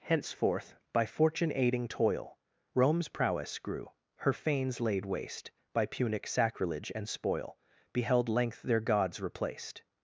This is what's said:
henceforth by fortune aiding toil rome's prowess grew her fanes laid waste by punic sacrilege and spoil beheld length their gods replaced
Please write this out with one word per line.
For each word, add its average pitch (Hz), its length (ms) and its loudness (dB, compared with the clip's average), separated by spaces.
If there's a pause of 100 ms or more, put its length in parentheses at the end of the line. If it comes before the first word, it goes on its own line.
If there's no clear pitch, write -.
henceforth - 720 0 (160)
by 117 140 2
fortune 156 500 0
aiding 123 320 2
toil 101 500 0 (380)
rome's 156 340 4
prowess 87 500 -2
grew 71 320 -6 (260)
her - 160 0
fanes 131 480 -2
laid 107 260 0
waste - 460 -6 (200)
by 113 140 2
punic 107 400 -2
sacrilege 95 680 -2
and 107 140 -4
spoil 82 500 -4 (340)
beheld 123 360 2
length 117 340 0
their 117 180 2
gods 104 400 0
replaced - 600 -6 (220)